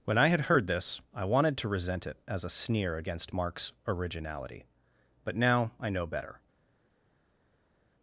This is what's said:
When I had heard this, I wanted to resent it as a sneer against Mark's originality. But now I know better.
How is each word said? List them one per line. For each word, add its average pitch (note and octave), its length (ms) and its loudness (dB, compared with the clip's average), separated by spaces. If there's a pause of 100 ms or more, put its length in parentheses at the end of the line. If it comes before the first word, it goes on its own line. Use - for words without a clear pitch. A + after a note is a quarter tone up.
When A2 140 2
I C#3 120 6
had E3+ 120 2
heard C3+ 240 4
this, F2+ 340 -2 (140)
I F#2+ 120 -4
wanted C3+ 340 4
to - 80 -4
resent F2+ 400 -2
it C#2+ 100 -8 (100)
as F#2 160 -2
a F2+ 60 -4
sneer F#2+ 480 0
against E2+ 360 -6
Mark's F2 400 -2 (140)
originality. D#2+ 800 -6 (580)
But - 120 -4
now A#2+ 440 4
I A#2+ 100 -2
know F#2 180 0
better. - 340 -8 (1600)